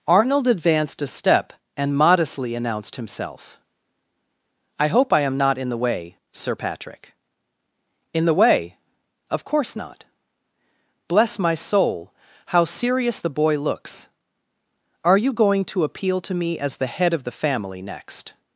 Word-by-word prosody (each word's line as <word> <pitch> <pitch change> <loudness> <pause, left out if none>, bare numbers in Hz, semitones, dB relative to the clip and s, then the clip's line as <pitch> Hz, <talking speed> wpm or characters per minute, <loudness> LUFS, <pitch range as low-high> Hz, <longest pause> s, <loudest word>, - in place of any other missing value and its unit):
Arnold 250 - +4
advanced 155 - +1
a - - -2
step, - - +2 0.2
and 140 0 -1
modestly 150 -6 +3
announced 115 -3 -4
himself. 115 -6 -10 1.2
"I 150 - +4
hope 250 - +3
I - - +5
am 135 -2 -1
not 135 -1 +2
in 130 -1 -4
the 120 - -3
way, 105 -8 -3
Sir - - -5
Patrick?" - - -9 1.0
"In 165 0 +1
the 165 -2 +4
way? 220 +7 +4 0.5
of - - -3
course 300 -4 -1
not! - - -11 1.0
Bless 215 +4 +3
my 170 -3 +2
soul, 165 - 0 0.3
how 175 -1 +4
serious 240 +7 -1
the 170 - -4
boy 150 +1 +1
looks! 145 - -5 1.0
Are 180 +3 +6
you 260 +6 +1
going 200 -4 +3
to 180 -3 -2
appeal 185 +4 -1
to 185 - -4
me 170 -1 -2
as 140 -1 -4
the 130 -2 -3
head 175 -2 +2
of 145 - -4
the 125 - -6
family 105 -12 -3
next?" 100 +1 -10
165 Hz, 150 wpm, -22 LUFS, 135-195 Hz, 1.2 s, Are